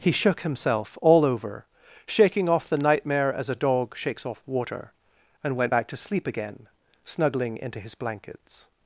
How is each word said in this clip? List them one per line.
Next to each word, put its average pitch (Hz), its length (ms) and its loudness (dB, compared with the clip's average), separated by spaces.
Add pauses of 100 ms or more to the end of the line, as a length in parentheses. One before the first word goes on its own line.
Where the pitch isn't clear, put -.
He 180 100 2
shook - 300 0
himself 123 580 -2
all 160 240 8
over, 110 400 -2 (440)
shaking 190 420 4
off 170 180 2
the 156 100 0
nightmare 143 540 2
as 127 200 -4
a 123 40 0
dog 127 400 0
shakes - 300 -8
off 117 220 -8
water, 123 460 -6 (500)
and 139 120 -2
went 123 180 0
back 117 180 2
to - 100 -10
sleep - 300 -4
again, 107 400 -8 (400)
snuggling 123 500 -2
into 117 240 -10
his 110 140 -10
blankets. - 720 -12 (200)